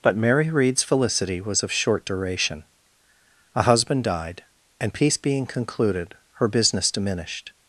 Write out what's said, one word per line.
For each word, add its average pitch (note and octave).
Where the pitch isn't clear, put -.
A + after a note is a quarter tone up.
But G#2
Mary B2+
Read's C3
felicity G#2
was G2+
of G2
short -
duration; F#2
a A#2+
husband A#2
died, E2+
and A2
peace D3
being C#3
concluded, G#2
her A#2
business G#2
diminished. G2